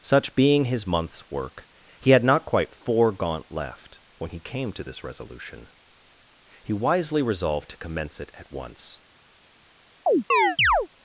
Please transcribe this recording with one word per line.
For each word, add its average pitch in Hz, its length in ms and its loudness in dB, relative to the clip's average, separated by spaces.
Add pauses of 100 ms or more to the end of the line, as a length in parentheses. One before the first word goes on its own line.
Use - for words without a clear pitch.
Such - 320 2
being 143 320 6
his 120 220 -2
month's 85 420 -2
work 67 380 -8 (320)
he 131 120 4
had 127 120 8
not 135 220 2
quite 90 280 0
four 113 380 2
gaunt 85 400 -6
left 73 480 -10 (180)
when 85 140 -8
he 87 80 -10
came 120 340 -8
to - 100 -12
this 73 200 -12
resolution 58 640 -14 (960)
he 110 100 -4
wisely 151 480 0
resolved 85 480 -2
to - 80 -16
commence 80 420 -8
it 78 140 -12
at - 180 -20
once. 64 500 -12 (2000)